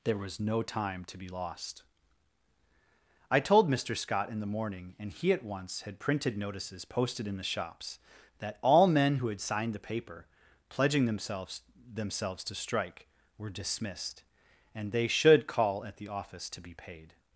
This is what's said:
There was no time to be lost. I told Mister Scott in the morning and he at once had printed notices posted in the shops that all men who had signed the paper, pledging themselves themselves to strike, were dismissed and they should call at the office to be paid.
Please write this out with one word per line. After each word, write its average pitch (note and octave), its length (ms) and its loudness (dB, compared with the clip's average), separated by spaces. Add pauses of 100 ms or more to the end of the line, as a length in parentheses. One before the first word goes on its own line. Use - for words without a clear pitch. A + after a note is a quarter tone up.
There A2 140 2
was G2 220 -8
no A2 240 0
time F#2+ 420 -4
to - 120 -14
be F#2 120 -12
lost. F2+ 560 -10 (1500)
I C#3 120 6
told G3+ 280 6
Mister B2 260 0
Scott G2+ 360 -2
in A2 80 -4
the G#2 140 -4
morning G2 440 -6
and G#2 140 -8
he F3+ 220 0
at F3 100 0
once F#2+ 380 -8
had G2 180 -12
printed C#3 380 0
notices G2 480 -8
posted A#2+ 420 -2
in G2+ 100 -4
the F2+ 60 -8
shops - 560 -8 (400)
that G#2+ 220 -8
all D#3 260 8
men C#3+ 300 4
who B2 140 0
had G2+ 120 -4
signed A2 320 -2
the G2+ 60 -6
paper, G#2+ 480 -8 (420)
pledging C#3+ 380 4
themselves G2+ 560 -4 (280)
themselves G2+ 540 -4
to G2+ 100 -10
strike, - 520 -4 (320)
were G#2+ 100 -6
dismissed - 760 -8 (520)
and G#2 160 -4
they A#2 160 2
should D#3 400 8
call G2+ 380 2
at G2 120 -12
the G#2 120 -10
office F#2+ 420 -8
to - 100 -12
be F2 140 -14
paid. D#2+ 400 -16 (200)